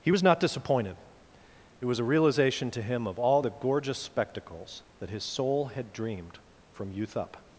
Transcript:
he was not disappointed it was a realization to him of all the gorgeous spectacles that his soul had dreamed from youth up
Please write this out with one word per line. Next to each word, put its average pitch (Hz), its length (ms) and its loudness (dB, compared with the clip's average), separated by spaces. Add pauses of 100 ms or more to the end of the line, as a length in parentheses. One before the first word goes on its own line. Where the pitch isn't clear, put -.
he 160 100 2
was 180 140 4
not 170 160 6
disappointed 131 560 0 (840)
it 127 40 -8
was 123 140 0
a 120 40 0
realization 135 680 4
to 120 100 -6
him 117 240 -2
of 92 140 -4
all 139 240 4
the 120 100 0
gorgeous 135 480 -2
spectacles - 840 -6 (160)
that 92 100 -10
his 104 140 -8
soul 139 440 -2
had 120 260 -10
dreamed 101 480 -8 (300)
from 98 200 -10
youth 104 260 -6
up - 320 -8 (100)